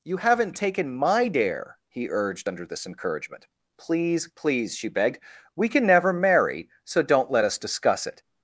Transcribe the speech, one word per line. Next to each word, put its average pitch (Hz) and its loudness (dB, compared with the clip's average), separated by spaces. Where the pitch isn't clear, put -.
"You 180 -4
haven't 226 2
taken 190 -2
my 185 2
dare," 107 0
he 120 -6
urged 98 -2
under 90 -6
this - -10
encouragement. 85 -8
"Please, 170 -2
please," 123 -2
she 113 -8
begged. 107 0
"We 214 0
can 254 0
never 180 4
marry, 135 0
so - 0
don't 135 2
let 113 4
us 101 0
discuss - -2
it." - -12